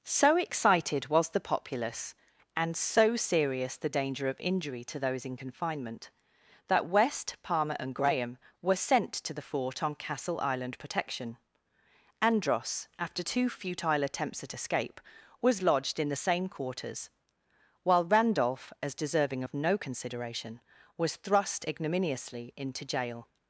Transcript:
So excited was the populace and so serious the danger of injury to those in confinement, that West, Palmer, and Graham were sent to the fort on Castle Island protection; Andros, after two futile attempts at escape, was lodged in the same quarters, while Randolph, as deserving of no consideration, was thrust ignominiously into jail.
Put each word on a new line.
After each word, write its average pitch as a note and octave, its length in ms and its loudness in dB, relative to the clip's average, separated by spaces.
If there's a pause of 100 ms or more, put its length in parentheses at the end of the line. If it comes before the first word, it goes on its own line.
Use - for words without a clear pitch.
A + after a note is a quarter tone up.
So D4 320 4
excited F3 720 2
was D#3+ 200 4
the G3 100 0
populace - 760 -4 (420)
and E3 180 0
so A3 400 4
serious C3+ 640 0
the D#3 120 -2
danger C3+ 380 -2
of C3+ 140 -4
injury D3 440 -2
to - 140 -8
those C3 260 0
in B2+ 120 -6
confinement, C3 760 -6 (580)
that F3+ 200 2
West, G#3 540 2
Palmer, D#3 360 0
and C3 160 -6
Graham C3 440 0 (240)
were F#3 160 2
sent A3+ 360 2
to - 200 -8
the D3 80 -6
fort C3 420 -4
on D3+ 100 -2
Castle - 460 -6
Island B2+ 380 -2
protection; - 580 -6 (880)
Andros, G3 680 2 (100)
after F3 240 -6
two B3 300 0
futile E3 540 -2
attempts - 400 -4
at C#3+ 100 -12
escape, - 480 -4 (400)
was A3+ 220 4
lodged D#3 360 2
in D3 100 0
the C#3+ 60 0
same F3+ 320 0
quarters, B2+ 640 -8 (720)
while F3 220 6
Randolph, E3+ 680 4 (120)
as C#3+ 120 -4
deserving C#3 480 0
of B2+ 120 -8
no D#3+ 240 0
consideration, A#2+ 840 -8 (380)
was E3 180 0
thrust G3 520 0
ignominiously D3+ 880 -2
into C3+ 280 -6
jail. B2 440 -6 (220)